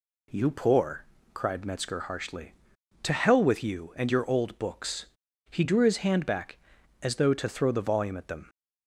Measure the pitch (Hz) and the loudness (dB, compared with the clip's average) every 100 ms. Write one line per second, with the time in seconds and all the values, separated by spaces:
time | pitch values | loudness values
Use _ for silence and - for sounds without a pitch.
0 | _ _ _ 101 123 - 117 131 78 76 | _ _ _ -2 -2 0 4 4 2 -8
1 | - _ _ - 107 92 98 92 - 90 | -16 _ _ -6 -4 -4 -6 -8 -6 -8
2 | - 92 - 87 80 _ _ _ _ _ | -8 -10 -10 -12 -14 _ _ _ _ _
3 | - 143 208 254 165 110 110 90 82 - | -4 2 6 6 6 2 -2 -6 -8 -4
4 | 123 127 120 127 117 - 101 - - - | 0 0 2 -2 -2 -6 -8 -6 -10 -10
5 | - _ _ _ _ - 170 214 240 - | -12 _ _ _ _ -2 2 6 4 4
6 | 196 185 151 95 - - _ - _ _ | 0 0 0 -4 -6 -18 _ -20 _ _
7 | 131 120 143 139 110 - 131 117 107 107 | -6 2 2 2 -2 0 0 0 0 0
8 | 104 92 - 80 - _ _ _ | 0 -6 -8 -12 -12 _ _ _